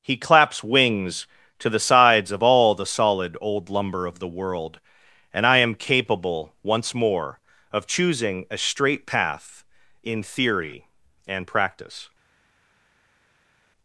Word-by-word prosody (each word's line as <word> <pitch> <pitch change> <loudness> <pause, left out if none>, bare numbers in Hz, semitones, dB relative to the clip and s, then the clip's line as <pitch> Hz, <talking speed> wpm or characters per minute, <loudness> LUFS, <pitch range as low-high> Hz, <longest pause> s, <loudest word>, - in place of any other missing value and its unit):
He 135 -2 -3
claps 155 +3 +5
wings 110 -7 +1 0.3
to - - -2
the 110 -1 -1
sides 115 -6 +6
of 100 +3 -5
all 120 -3 +6
the 100 - -8
solid 95 -5 -1
old 105 -3 -6
lumber 95 -2 -4
of 90 0 -11
the 90 - -9
world, 90 -2 -8 0.5
and - - 0
I 130 +1 +7
am 115 -3 +4
capable 90 - -2
once 110 +4 -2
more 115 -3 -3 0.3
of 105 0 -4
choosing 120 - -2
a - - -8
straight - - -1
path - - -4 0.4
in 110 -2 -6
theory 105 - -3 0.4
and 95 -2 -7
practice. - - -5
105 Hz, 130 wpm, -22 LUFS, 95-120 Hz, 0.5 s, I